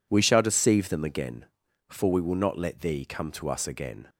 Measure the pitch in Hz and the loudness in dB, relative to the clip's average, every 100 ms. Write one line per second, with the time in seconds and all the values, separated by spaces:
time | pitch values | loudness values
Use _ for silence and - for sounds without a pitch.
0 | _ 104 104 113 110 - 123 107 95 80 | _ 2 6 4 4 2 4 4 2 -4
1 | 78 73 65 58 - _ _ _ _ - | -4 -4 -8 -10 -18 _ _ _ _ -4
2 | 98 90 85 90 98 - 87 - 85 73 | 0 0 0 0 -2 -2 -6 -4 -6 -4
3 | 69 - 80 - 76 65 - 67 65 53 | -6 -8 -8 -6 -6 -6 -6 -8 -10 -10
4 | 60 | -18